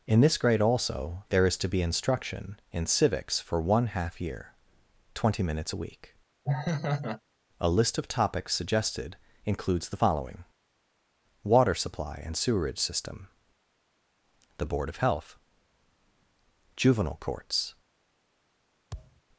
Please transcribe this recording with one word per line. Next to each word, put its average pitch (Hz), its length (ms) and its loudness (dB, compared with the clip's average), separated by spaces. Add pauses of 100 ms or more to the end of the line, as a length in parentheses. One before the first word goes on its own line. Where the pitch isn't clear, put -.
In 113 140 6
this 156 160 6
grade 113 240 2
also 95 680 0
there 92 160 6
is 90 120 2
to 95 120 -4
be 92 120 0
instruction - 760 -4 (120)
in 82 140 -2
civics - 540 0
for 85 220 -2
one 107 260 2
half 87 320 -6
year, 67 340 -8 (600)
twenty 104 300 0
minutes 78 300 -4
a 98 60 -6
week. - 380 -12 (1400)
A 87 100 2
list 104 280 2
of - 100 -6
topics - 460 0
suggested - 600 -2 (300)
includes 92 440 0
the - 140 -2
following: 73 440 0 (1000)
"Water 107 300 6
Supply 76 500 -6
and 78 120 -4
Sewerage 87 420 0
System"; - 500 -4 (1300)
"The - 100 -2
Board 73 220 -2
of - 80 -10
Health"; 98 400 -2 (1400)
"Juvenile 104 460 2
Courts." - 540 -6 (1600)